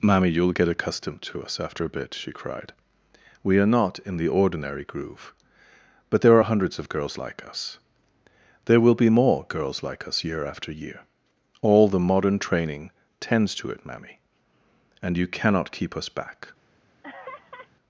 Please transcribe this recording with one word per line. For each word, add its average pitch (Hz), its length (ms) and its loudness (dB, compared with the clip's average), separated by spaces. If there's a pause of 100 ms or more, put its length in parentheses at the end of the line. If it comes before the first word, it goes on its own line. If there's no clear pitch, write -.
"Mammy, 95 260 4
you'll 87 240 2
get 87 160 2
accustomed - 520 -8
to - 220 -12
us - 160 -12
after 82 260 -6
a 76 40 -6
bit," 69 260 -10
she - 160 -12
cried. - 420 -12 (720)
"We 95 160 4
are 104 120 4
not 113 280 0
in 95 180 -8
the 82 120 -2
ordinary 78 540 0
groove; - 480 -12 (800)
but 107 120 2
there 117 200 8
are 110 60 6
hundreds 101 360 0
of 76 120 -12
girls 73 280 -6
like - 280 -12
us. - 340 -14 (840)
There 117 160 6
will 117 160 6
be 117 140 4
more 113 360 4
girls 69 380 -6
like 67 240 -10
us - 160 -6
year 80 200 -6
after 71 280 -12
year; 76 300 -14 (600)
all 107 260 6
the 95 120 0
modern 95 400 2
training 82 500 -4 (300)
tends 110 360 0
to - 140 -10
it, - 160 -14
mammy, - 320 -18 (800)
and 90 160 -4
you 90 120 -2
cannot 98 420 0
keep - 260 -8
us - 120 -10
back. - 400 -12 (1400)